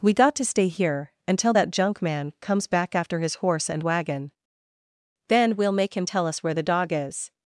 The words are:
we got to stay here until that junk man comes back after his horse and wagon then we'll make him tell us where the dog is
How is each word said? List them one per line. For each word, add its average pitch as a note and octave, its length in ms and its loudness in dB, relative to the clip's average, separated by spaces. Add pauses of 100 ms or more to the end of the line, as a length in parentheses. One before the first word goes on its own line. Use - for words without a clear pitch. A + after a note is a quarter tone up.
we G3+ 120 4
got C#4 220 6
to C4 80 -2
stay G3 220 2
here D#3 440 -2 (160)
until G#3 260 2
that G3+ 200 2
junk G3 300 0
man D3 380 -4
comes G3+ 300 -2
back F3+ 260 -2
after E3+ 240 -2
his E3 160 -2
horse E3+ 340 -2
and D#3 140 -4
wagon D#3 500 -2 (960)
then A3+ 300 4
we'll G3+ 140 2
make G3 260 0
him F#3 80 -2
tell F3+ 240 -2
us D#3+ 160 -6
where D#3+ 120 -2
the D#3+ 80 -2
dog F3 280 0
is D3+ 400 -6 (240)